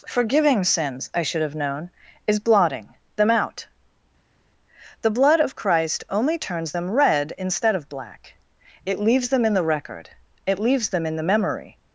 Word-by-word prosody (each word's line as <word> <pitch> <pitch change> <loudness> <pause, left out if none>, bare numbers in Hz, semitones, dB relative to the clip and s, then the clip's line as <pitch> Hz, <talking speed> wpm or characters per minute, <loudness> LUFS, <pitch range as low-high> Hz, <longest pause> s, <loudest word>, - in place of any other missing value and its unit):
Forgiving 255 -1 +2
sins, 145 -8 0
I 170 - 0
should 160 0 -2
have 155 -2 -2
known, 150 +3 -5 0.3
is 210 0 +2
blotting, 180 - +2 0.2
them 210 +1 +3
out. 230 0 0 1.4
The 225 - +3
blood 280 +8 +4
of 280 -3 +1
Christ 165 -5 0
only 265 +12 0
turns 165 - -5
them 175 +3 -4
red 170 - +2
instead 190 +4 0
of 160 -7 -5
black. 135 -2 -13 0.5
It 195 +1 -2
leaves 245 +4 +2
them 255 -4 +2
in 220 - +2
the 185 -3 +2
record. 150 - -4 0.4
It 195 0 0
leaves 240 0 +1
them 175 -4 -2
in 160 0 -3
the 160 - -4
memory. 210 +5 -1
190 Hz, 165 wpm, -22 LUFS, 160-230 Hz, 1.4 s, blood